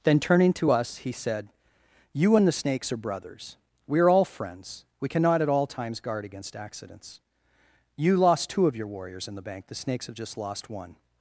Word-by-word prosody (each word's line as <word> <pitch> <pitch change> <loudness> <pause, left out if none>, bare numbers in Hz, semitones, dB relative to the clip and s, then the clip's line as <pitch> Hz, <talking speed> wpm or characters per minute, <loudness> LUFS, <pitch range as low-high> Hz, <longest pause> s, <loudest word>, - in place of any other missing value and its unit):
Then 150 -1 +5
turning 180 +2 +5
to 160 -3 +1
us, 120 +1 +1
he 130 - -7
said," 110 -4 -6 0.6
You 195 +10 +5
and 205 -3 +7
the 170 - +4
Snakes 135 -5 -3
are 125 - -3
brothers; 100 -4 -10 0.3
we 150 +4 +1
are 175 +1 +7
all 190 +1 +6
friends; 90 - -12
we 135 - -4
cannot 165 0 +3
at 155 - +1
all 140 0 +2
times 115 -5 -8
guard 110 -3 -6
against 100 -1 -13
accidents. 105 0 -14 0.8
You 175 +6 +3
lost 175 -4 +4
two 185 -3 +3
of 150 - -1
your 110 -1 -7
warriors 95 -2 -10
in 105 - -12
the 100 - -12
bank, 95 -1 -13
the - - -13
Snakes 130 -1 -5
have - - -14
just 115 0 -10
lost 100 0 -8
one. 90 -6 -13
125 Hz, 210 wpm, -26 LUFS, 105-165 Hz, 0.8 s, and